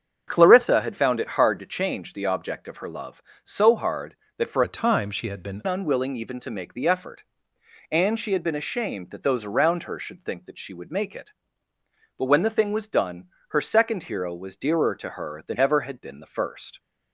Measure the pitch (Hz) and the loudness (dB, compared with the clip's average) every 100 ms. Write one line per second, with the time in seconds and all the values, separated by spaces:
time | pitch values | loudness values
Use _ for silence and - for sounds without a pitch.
0 | _ _ _ - 170 240 - 117 117 101 | _ _ _ 6 10 10 8 2 2 0
1 | 135 117 110 - 120 98 95 - 190 113 | 0 2 -2 4 4 2 -6 -4 -4 -4
2 | 85 101 98 92 90 80 - - 90 78 | -8 -4 -2 -2 -4 -8 -10 -12 -10 -8
3 | 67 - _ - - - 220 220 107 73 | -12 -14 _ -20 -12 4 4 4 -2 -2
4 | 76 _ _ - 117 139 120 - - 175 | -8 _ _ -6 -2 0 0 0 0 0
5 | 104 - 107 98 95 98 190 185 175 127 | -2 -6 -8 -8 -8 -6 -4 -4 0 0
6 | 131 127 110 127 135 104 90 120 147 185 | 0 -4 -8 -8 -8 -8 -8 -4 0 0
7 | - 58 _ _ _ _ _ - _ 160 | -4 -20 _ _ _ _ _ -20 _ 0
8 | 190 220 - 190 160 147 - 240 214 104 | 0 -2 -2 0 0 -4 -4 -6 -4 -6
9 | 90 98 139 123 104 117 156 175 131 82 | -10 -4 0 0 0 2 2 2 -4 -8
10 | - 92 - 90 90 - - 87 87 180 | -10 -10 -8 -8 -10 -14 -12 -12 -6 -6
11 | 107 - - _ _ _ _ _ _ _ | -6 -10 -18 _ _ _ _ _ _ _
12 | _ _ 131 147 208 214 208 208 208 120 | _ _ 2 4 4 2 0 -2 0 0
13 | 92 90 - _ _ 143 - 220 226 208 | 0 -6 -14 _ _ -4 2 2 2 -4
14 | - 101 90 87 95 - 139 165 127 98 | -4 -4 -4 -6 -10 -4 0 2 2 0
15 | 95 - 80 78 - 151 135 147 135 131 | -8 -8 -8 -10 -6 0 2 2 0 -12
16 | 73 69 78 - 95 - - - _ _ | -14 -16 -10 -4 -4 -6 -16 -18 _ _
17 | _ | _